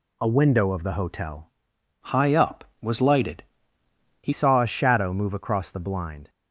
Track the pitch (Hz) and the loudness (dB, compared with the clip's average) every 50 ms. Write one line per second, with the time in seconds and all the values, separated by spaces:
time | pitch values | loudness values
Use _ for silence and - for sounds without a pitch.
0 | _ _ _ _ 117 113 113 135 151 147 123 113 101 95 95 87 80 95 87 98 | _ _ _ _ -2 0 2 4 4 4 4 4 2 2 0 -2 -4 -4 -4 -4
1 | 92 85 - - 92 78 76 76 80 _ _ _ _ _ _ _ _ _ _ _ | -4 -6 -6 -8 -8 -8 -10 -14 -18 _ _ _ _ _ _ _ _ _ _ _
2 | _ - - 127 143 143 143 160 - - - _ - _ _ _ - 110 117 - | _ -2 0 0 2 2 4 2 2 0 -2 _ -20 _ _ _ -4 -4 0 2
3 | 131 139 143 139 110 85 - - _ _ _ _ _ _ _ _ _ _ _ _ | 2 4 4 2 2 -2 -6 -12 _ _ _ _ _ _ _ _ _ _ _ _
4 | _ _ _ _ _ - 143 - 147 139 135 127 123 113 - - 143 131 123 107 | _ _ _ _ _ -4 -2 0 2 4 4 4 2 0 -2 0 2 2 2 2
5 | 98 92 92 98 104 101 98 98 - - 110 98 90 - - 95 85 101 98 92 | 0 -2 -2 -2 -4 -4 -4 -6 -4 -4 -4 -4 -4 -6 -10 -10 -8 -6 -6 -6
6 | 87 80 78 73 73 _ _ _ _ _ | -6 -8 -10 -14 -18 _ _ _ _ _